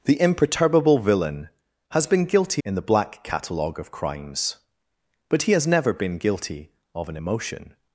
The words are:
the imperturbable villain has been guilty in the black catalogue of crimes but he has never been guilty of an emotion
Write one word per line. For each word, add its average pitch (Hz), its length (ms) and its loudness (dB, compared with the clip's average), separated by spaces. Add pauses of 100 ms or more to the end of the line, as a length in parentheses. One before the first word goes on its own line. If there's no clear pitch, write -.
the 143 140 4
imperturbable 156 760 4
villain 92 520 0 (420)
has 160 160 0
been 180 180 2
guilty 185 420 0
in 98 80 -4
the 92 80 -2
black - 420 0
catalogue 80 540 -6
of 78 120 -12
crimes 71 680 -8 (720)
but 156 120 0
he 214 100 2
has 160 140 2
never 151 280 2
been 90 240 -4
guilty 87 520 -4 (240)
of 85 140 -8
an 78 80 -10
emotion 85 640 -8 (180)